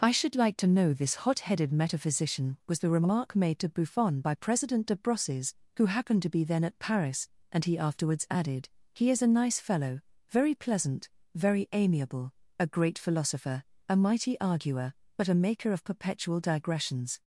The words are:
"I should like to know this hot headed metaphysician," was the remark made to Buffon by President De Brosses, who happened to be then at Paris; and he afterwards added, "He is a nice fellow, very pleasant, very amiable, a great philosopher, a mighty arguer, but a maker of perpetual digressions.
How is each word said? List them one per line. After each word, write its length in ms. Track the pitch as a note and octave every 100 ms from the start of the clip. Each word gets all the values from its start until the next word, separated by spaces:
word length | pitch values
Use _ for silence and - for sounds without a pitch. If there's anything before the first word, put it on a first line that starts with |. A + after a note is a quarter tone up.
"I 80 | A3+
should 240 | A#3+ D4+
like 220 | B3+ A3+ -
to 160 | F#3
know 200 | F#3 F3
this 200 | C#3 C#3
hot 280 | - B3 C4+
headed 300 | - G3 D3+
metaphysician," 840 | D3+ E3 D#3 D#3 C#3 D3+ - C3 C3+ -
was 120 | E3+
the 100 | E3+
remark 460 | E3 F3 A3 C4
made 240 | G3+ F3 D#3
to 100 | F3
Buffon 500 | - D#3+ - A3 C3+
by 140 | D3
President 540 | D3 - A#3+ B3+ A#3+ A3
De 80 |
Brosses, 580 | G3 A#3+ A3+ - C3 C3 - - -
who 80 |
happened 380 | G#3+ G#3+ - G#3+
to 60 | E3+
be 140 | E3
then 200 | D#3+ E3
at 160 | E3 _
Paris; 500 | - G3+ C#3+ C3+ - - _
and 140 | E3+
he 120 | F3 E3
afterwards 480 | D#3 - D#3 D#3 -
added, 380 | F#3 D#3+ C3 - - -
"He 160 | - A#3+
is 100 | B3
a 60 | A#3+
nice 320 | A#3 B3 -
fellow, 420 | - F3 C3+ C3 _ - _
very 280 | A#3 D4+
pleasant, 540 | D4 - G3+ C#3 C3 - - -
very 340 | E3+ G3 G3+ -
amiable, 600 | G#3 G3 D#3+ C3 C3 B2+ _ - -
a 60 |
great 320 | E3+ F3 E3 E3
philosopher, 680 | - E3 D3 C#3+ C#3 C3 - - -
a 80 |
mighty 440 | F#3+ G3 A3+ - B3
arguer, 560 | F#3+ E3 D3 C3 B2+ - - -
but 120 | F#3+
a 140 | F3
maker 280 | F#3 A3+ A3+
of 120 | F#3+
perpetual 560 | - F#3+ F3+ - - E3+
digressions. 840 | E3+ D#3 E3+ D#3+ - B2+ B2 - _ _